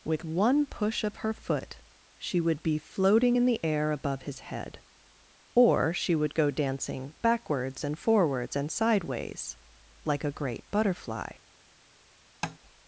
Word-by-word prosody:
With 160 +1 -2
one 215 - +3
push 220 -6 -2
of 210 - -2
her 220 0 -2
foot, - - -4 0.4
she 175 - -1
would 165 -2 0
be 155 -2 +1
floating 210 +9 +4
in 245 0 +4
the 235 -8 +1
air 155 -1 +1
above 140 -2 -2
his 140 0 -8
head; - - -9 0.8
or 240 -9 +6
she 175 0 +1
would 150 -2 0
go 150 -3 +3
dancing 135 0 -3
backwards 150 - 0
and 145 +1 -2
forwards 160 - +2
and 140 +2 -1
sideways, 200 - -1 0.5
like 145 +1 -1
a 145 - 0
great 135 -5 -6
butterfly. 190 - -1
160 Hz, 140 wpm, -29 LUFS, 145-215 Hz, 0.8 s, or